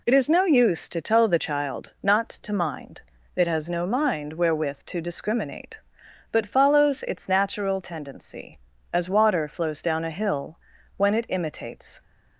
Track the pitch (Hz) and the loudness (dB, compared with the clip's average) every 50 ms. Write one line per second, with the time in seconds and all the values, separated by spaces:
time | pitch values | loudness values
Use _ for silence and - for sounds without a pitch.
0 | _ - 254 277 254 - 320 349 381 381 294 247 247 214 170 - - - - 170 | _ 4 4 4 4 4 2 2 4 4 4 6 6 4 2 0 -2 -2 -4 -6
1 | - - 214 233 233 208 175 160 - - 147 143 143 139 123 101 - - _ _ | -2 2 4 4 4 4 2 0 0 -2 -2 -2 -2 -4 -4 -8 -10 -12 _ _
2 | - 196 208 226 226 _ - - - - 208 196 175 151 127 - - - 160 - | 2 2 2 2 2 _ -8 -8 -4 -4 -2 0 0 -2 -2 -6 -12 -14 -16 -18
3 | - _ _ _ _ _ _ 180 180 170 165 160 151 165 175 170 175 185 226 277 | -20 _ _ _ _ _ _ 0 0 2 2 -2 -2 -2 -2 -2 -2 0 0 0
4 | 302 277 180 151 147 147 156 160 175 165 160 151 156 143 143 - - - - 175 | 0 0 -2 -2 -6 -8 -2 0 2 2 2 2 0 -4 -4 -8 -12 -6 -6 -4
5 | 160 170 170 - - 208 226 233 156 143 - - - - - - _ _ _ _ | -4 -2 -4 -2 -2 -2 -2 -2 -2 -4 -8 -12 -14 -16 -18 -20 _ _ _ _
6 | - - - - _ _ - 226 214 - - 262 277 285 294 294 294 294 269 - | -20 -20 -20 -20 _ _ -2 -2 -2 2 2 4 4 6 6 6 4 4 2 -2
7 | - - 185 - - - 185 190 196 196 - 214 202 196 190 190 185 - 175 160 | -4 -6 -6 -6 -2 0 2 0 2 0 -4 -4 -2 -2 -2 -4 -6 -8 -10 -8
8 | 147 143 131 - - - - - - - - - - _ _ _ _ _ - 180 | -8 -10 -10 -8 -10 -8 -8 -10 -14 -16 -20 -20 -20 _ _ _ _ _ -2 -2
9 | 175 180 190 214 220 214 196 165 151 143 - - 170 156 151 - - 170 160 160 | -2 2 2 4 4 4 4 0 -2 -4 -4 -2 -2 -2 -2 -2 -2 -2 -2 0
10 | 165 165 156 170 214 208 156 139 143 151 165 _ _ _ - - - - - - | -2 -4 -4 -2 -2 0 0 -2 -4 -8 -14 _ _ _ -20 -20 -20 -20 -4 0
11 | 196 202 208 226 233 - - 185 170 156 - - 135 117 - _ - - - - | 0 2 2 0 -2 -2 -4 -2 -2 -4 -6 -8 -10 -10 -10 _ -6 -6 -6 -6
12 | _ _ _ _ _ _ _ | _ _ _ _ _ _ _